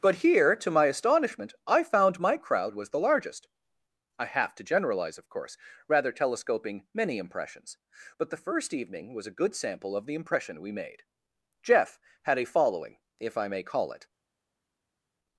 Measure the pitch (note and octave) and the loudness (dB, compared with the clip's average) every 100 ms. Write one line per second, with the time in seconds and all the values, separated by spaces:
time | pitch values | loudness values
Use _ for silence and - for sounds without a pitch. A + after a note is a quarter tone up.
0 | G3 F#3 E4 A#3 D3 D3+ - D#3+ D3 C#3 | 4 4 4 6 4 2 2 4 4 2
1 | A3+ D#4+ C#4 - G#2 - - D4 E4 G#3 | 2 4 2 -6 -14 -12 2 2 4 4
2 | F#3+ F3+ F3+ - - G#2+ G2 G#2 G#2 C#3+ | 4 4 0 0 0 0 0 -6 -4 -2
3 | A3 D4 - - _ _ _ _ _ _ | 2 2 0 -14 _ _ _ _ _ _
4 | _ - A#2+ C3+ A#2 - G#2 F3+ D#3+ F#2+ | _ -10 -4 -2 -2 -6 -2 0 0 -2
5 | E2 - _ F2+ C2 - - - - D3+ | -4 -8 _ -10 -10 -16 -20 -20 0 2
6 | C3 - C3+ A#2 - A2+ A2 G2+ _ G#3+ | 2 -2 -2 -2 -2 -4 -4 -10 _ -4
7 | G#3 A2 F2+ F#2 D2+ - - - _ - | -4 -4 -6 -8 -10 -12 -20 -20 _ -20
8 | - _ D#3 D#3+ - D#4+ - C#3+ F#2+ F2+ | -20 _ -8 -6 -6 -6 -4 -8 -8 -12
9 | F#2+ A#2+ G2+ F#2 F#3+ - A2+ F2+ G2 G2+ | -12 -12 -12 -4 -4 -2 -8 -6 -6 -6
10 | A#2 D#3 E3 D3+ - D#2 G2 G#2 D#2 - | -6 -10 -4 -6 -4 -12 -10 -10 -10 -14
11 | _ _ _ _ _ _ - A#3 G#2+ _ | _ _ _ _ _ _ 4 4 4 _
12 | _ _ - C3 A#2+ - C3 F2 B1+ _ | _ _ -2 -2 0 2 2 0 -10 _
13 | _ _ A2+ A2+ G2+ F#2+ F2+ C3+ D#2 - | _ _ -6 -4 -4 -6 -4 -4 -4 -8
14 | - _ _ _ _ _ _ _ _ _ | -20 _ _ _ _ _ _ _ _ _
15 | _ _ _ | _ _ _